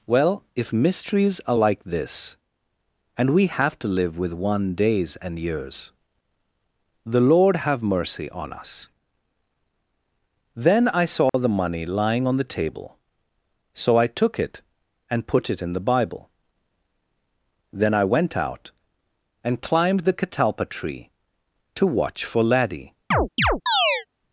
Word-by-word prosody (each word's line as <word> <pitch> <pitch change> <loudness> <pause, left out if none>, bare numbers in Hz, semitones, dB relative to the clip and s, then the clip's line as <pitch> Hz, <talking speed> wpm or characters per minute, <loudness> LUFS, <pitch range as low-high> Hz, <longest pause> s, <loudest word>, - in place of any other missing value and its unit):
Well, 150 - +2
if 120 -1 -4
mysteries 190 - +2
are 120 - +1
like 105 -3 +2
this, 85 -3 -5 0.8
and 125 +2 +2
we 185 +5 +4
have 150 -2 -1
to 110 - -4
live 90 -4 -1
with 90 0 -4
one 100 +1 -2
days 105 -3 +1
and 85 -2 -9
years, 80 -5 -4 1.1
the 125 +2 +1
Lord 175 +8 +6
have 140 -4 -1
mercy 95 -5 -2
on - - -10
us! - - -11 1.7
Then 195 - +4
I 175 -6 +2
saw 130 -6 +3
the 125 -1 0
money 90 -6 -2
lying 110 +8 0
on 130 - +1
the 135 -1 -3
table, 80 -1 -6 0.7
so 120 -1 +3
I 115 0 +5
took 225 - -1
it - - -5 0.5
and - - -2
put - - 0
it - - -4
in 85 0 -5
the 90 +1 -6
Bible. 125 -2 -1 1.4
Then 105 +1 +1
I 105 -1 +3
went 160 - +1
out - - -5 0.7
and 120 +1 -3
climbed 175 +4 +2
the 185 +1 +2
catalpa 180 - -1
tree 60 -2 -8 0.6
to - - +3
watch - - -2
for 115 -1 +1
Laddie. 115 - 0
115 Hz, 135 wpm, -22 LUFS, 95-155 Hz, 1.7 s, Lord